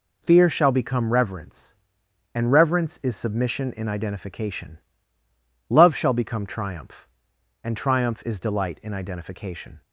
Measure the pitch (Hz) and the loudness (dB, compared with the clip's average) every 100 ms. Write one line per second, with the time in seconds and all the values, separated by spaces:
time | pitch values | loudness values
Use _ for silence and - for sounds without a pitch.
0 | _ _ - 175 175 - 143 131 120 131 | _ _ 4 6 6 4 2 2 0 -2
1 | 113 123 110 92 71 - - _ _ _ | 2 2 0 -4 -12 -16 -18 _ _ _
2 | _ _ _ 120 120 139 160 175 165 - | _ _ _ -2 4 4 4 2 -2 -4
3 | 131 - 113 110 123 - 135 113 110 104 | -4 -2 -4 -2 -2 -2 -6 -4 -4 -2
4 | 104 101 101 - 107 - 78 80 _ _ | -4 -6 -10 -6 -6 -6 -12 -16 _ _
5 | _ _ _ _ _ _ _ 127 170 - | _ _ _ _ _ _ _ 6 6 6
6 | 143 120 110 110 101 - 98 87 60 - | 0 0 -2 -4 -4 -6 -6 -8 -14 -20
7 | _ _ _ _ _ _ 117 113 139 131 | _ _ _ _ _ _ -6 -4 0 2
8 | 123 113 - 104 110 101 92 82 107 101 | 0 -2 -6 -4 -2 0 -2 -4 -8 -6
9 | 92 90 85 92 98 85 - 76 _ | -6 -8 -8 -10 -8 -10 -14 -20 _